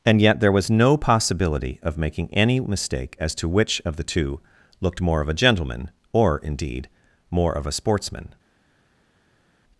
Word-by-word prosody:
And 110 -2 +6
yet 110 0 +6
there 100 -2 +5
was 100 +2 +2
no 120 +7 +6
possibility 95 - 0
of - - -4
making 80 +1 -4
any 115 +6 +4
mistake 90 - -4
as 80 0 -3
to 85 - -4
which 105 +6 +1
of 85 -3 -5
the 85 - -5
two 70 -5 -3 0.4
looked 90 0 -3
more 80 -3 +1
of 75 - -5
a - - 0
gentleman, 80 - +2 0.2
or, - - +3
indeed, 65 -3 -8 0.4
more 85 -1 0
of 75 0 -6
a - - -4
sportsman. 105 +6 -3
85 Hz, 165 wpm, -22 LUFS, 75-110 Hz, 0.4 s, And